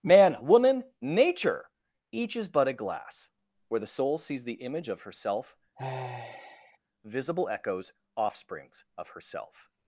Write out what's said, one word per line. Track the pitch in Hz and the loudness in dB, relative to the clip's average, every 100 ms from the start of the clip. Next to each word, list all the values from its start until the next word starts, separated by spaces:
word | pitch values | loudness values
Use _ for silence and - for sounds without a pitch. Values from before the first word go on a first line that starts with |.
Man, | - 190 190 113 | 8 10 10 4
Woman, | 127 233 254 262 - _ | 6 6 6 2 -4 _
Nature, | 127 180 320 349 160 85 - _ _ _ _ | -2 4 4 4 -2 -2 -8 _ _ _ _
each | - 233 233 | -8 -6 -6
is | 196 | -2
but | 147 135 | 2 2
a | |
glass | 123 101 82 - - - _ _ _ _ | 0 -6 -8 -10 -16 -16 _ _ _ _
Where | 113 | -4
the | 107 | -4
soul | - 135 156 | -2 -2 -2
sees | - 139 120 | -6 -8 -8
the | 117 | -10
image | 127 156 143 | -8 -8 -8
of | 92 | -10
herself, | 101 - 107 104 - _ _ - 131 131 127 123 117 - - - _ _ _ _ 107 | -10 -8 -4 -4 -6 _ _ -12 -10 -8 -10 -12 -14 -18 -20 -20 _ _ _ _ -8
Visible | 123 127 - 135 | -6 -4 -4 -4
echoes, | 104 107 95 92 _ _ - | -4 -4 -6 -8 _ _ -4
offsprings | 107 - - 80 69 - _ - | -4 -4 -14 -16 -14 -20 _ -18
of | 90 | -16
herself." | 85 - 71 55 - _ _ | -14 -12 -12 -14 -20 _ _